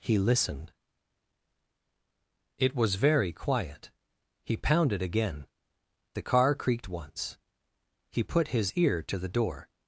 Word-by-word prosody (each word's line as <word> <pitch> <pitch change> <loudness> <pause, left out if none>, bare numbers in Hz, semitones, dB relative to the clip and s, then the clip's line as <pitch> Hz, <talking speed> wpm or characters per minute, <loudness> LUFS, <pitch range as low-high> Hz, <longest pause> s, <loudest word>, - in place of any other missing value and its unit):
He 110 - +2
listened. 115 - +1 1.8
It 130 0 +2
was 115 -6 +2
very 140 - +3
quiet. 75 -2 -4 0.5
He 115 - -2
pounded 145 - +2
again. 90 -6 -2 0.7
The - - -5
car 130 +3 +4
creaked 120 -6 -2
once. 85 -4 -7 0.7
He 115 - -1
put 165 +6 +1
his 110 -8 -1
ear 150 - +2
to 95 - -4
the 95 0 -5
door. 90 -8 -2
110 Hz, 120 wpm, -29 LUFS, 90-130 Hz, 1.8 s, car